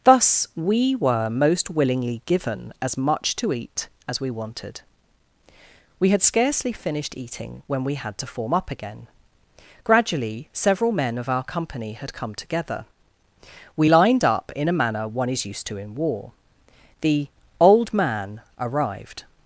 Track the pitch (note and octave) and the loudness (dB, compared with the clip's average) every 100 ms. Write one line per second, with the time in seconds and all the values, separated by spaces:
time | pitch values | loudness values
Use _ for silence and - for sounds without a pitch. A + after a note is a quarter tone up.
0 | - C4 - - - - E3 A3+ C4 C4 | 8 8 6 0 -4 -4 0 2 2 2
1 | C#3 A#2 A2 A#2+ D3 F3+ - D#3 C3+ B2+ | 2 2 0 2 4 2 -2 2 2 2
2 | A#2+ A#2 - F3 - A2+ A#2 - C3 - | -2 -6 -2 -2 0 -6 -10 -6 -6 -2
3 | C#3 D#3 - - A3 B2 - - - _ | -2 -2 -4 -4 -2 -2 -6 -10 -10 _
4 | - B2 C3+ A2+ A2 - G2+ - _ _ | -10 -6 -6 -6 -8 -10 -12 -14 _ _
5 | _ _ _ _ _ _ - - _ _ | _ _ _ _ _ _ -20 -20 _ _
6 | F#3 G3+ - A3+ C4 C#4+ B3 A3 F3 D3+ | 2 4 2 2 2 0 -6 -6 -6 -4
7 | D3 - A#2+ - A#2 B2 - C3+ C3 C#3+ | -6 -10 -12 -12 -12 -12 -6 -4 -2 -4
8 | A2 G2+ B2+ - A2+ F3 - A#2 G#2 A2+ | -6 -8 -10 -6 -2 -2 -2 -10 -10 -14
9 | A#2 _ _ _ _ _ - - - A3+ | -18 _ _ _ _ _ -20 -12 2 4
10 | A3+ D#3 A2+ A2 D3 - G3+ F#3+ A#3 G3+ | 4 -4 -4 -6 -12 -2 0 2 0 0
11 | B2+ A#2+ A#2+ B2+ - E3+ D#3+ C3 A2 G#2+ | -2 -4 -2 -4 -2 -6 -6 -8 -10 -8
12 | C#3 - A2+ G#2 - E3 - G#2 - _ | -12 -8 -10 -10 -6 -6 -4 -8 -8 _
13 | _ _ _ _ - - - - D#3 D#3+ | _ _ _ _ -20 -20 -12 2 6 8
14 | G3 B3+ C#3+ A2 - - E3 F3 A#2 G#2+ | 6 4 2 0 -4 -2 0 2 0 -2
15 | A2 A#2 B2 C3 G#2 G2+ - G#2 G#2 A2+ | -4 -2 -2 -2 -6 -10 -10 -10 -8 -4
16 | D#3+ G#2+ - _ _ _ _ _ _ _ | -2 -4 -8 _ _ _ _ _ _ _
17 | D#3 D3 C#3+ _ _ _ F3 A3 A3+ G#3 | 0 0 -2 _ _ _ 6 8 4 0
18 | D#3+ G#2+ G2 A2+ _ - A#2+ C#3 B2 G2 | 0 -2 -6 -12 _ -8 -4 -2 -2 -4
19 | G#2 - - _ | -12 -18 -18 _